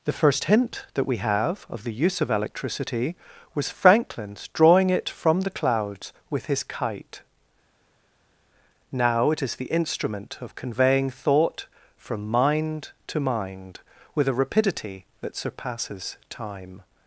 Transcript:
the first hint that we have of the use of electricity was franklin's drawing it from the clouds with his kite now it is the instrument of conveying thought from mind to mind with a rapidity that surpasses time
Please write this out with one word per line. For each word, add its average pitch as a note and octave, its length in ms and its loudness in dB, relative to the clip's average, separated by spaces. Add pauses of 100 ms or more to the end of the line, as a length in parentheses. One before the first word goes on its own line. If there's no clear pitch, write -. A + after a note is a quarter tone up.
the D3 80 0
first - 320 4
hint A3+ 380 2 (120)
that C3 120 0
we B2+ 100 0
have A2 520 0
of G#2 140 -8
the A#2 100 -4
use D3 280 0
of A#2+ 100 0
electricity A#2+ 840 -2 (380)
was C#3+ 160 -4
franklin's A#2+ 800 2
drawing F3+ 380 6
it F#3 180 -2
from E3+ 340 0
the F#3 100 -2
clouds G#2+ 600 -2 (180)
with C#3 180 -4
his C#3 160 -2
kite - 580 -8 (1700)
now B2 400 2
it D#3 100 -2
is C3 140 -4
the B2+ 160 -6
instrument C3 680 -2
of A#2+ 160 -10
conveying C3 540 2
thought - 560 0 (320)
from G#2+ 300 -6
mind D3+ 600 0 (180)
to D#3 120 -4
mind F#2+ 600 -4 (340)
with C3+ 140 2
a C3 60 0
rapidity C3 760 -2 (140)
that - 140 -6
surpasses - 800 -8 (120)
time F#2+ 540 -10 (240)